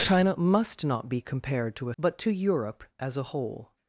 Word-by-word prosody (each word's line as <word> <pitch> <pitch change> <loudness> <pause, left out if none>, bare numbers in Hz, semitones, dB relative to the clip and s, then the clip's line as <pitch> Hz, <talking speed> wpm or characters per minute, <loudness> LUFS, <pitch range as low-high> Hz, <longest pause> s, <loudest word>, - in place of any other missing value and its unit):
China 185 0 +6
must 185 +2 +3
not 125 -6 0
be 125 -1 -2
compared 125 -3 -3
to 130 -3 -5
a 120 - -5
but 175 +1 +2
to 225 - +1
Europe 185 - 0 0.2
as 130 +1 -5
a 140 - -1
whole. 130 -4 -6
140 Hz, 200 wpm, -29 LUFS, 125-185 Hz, 0.2 s, China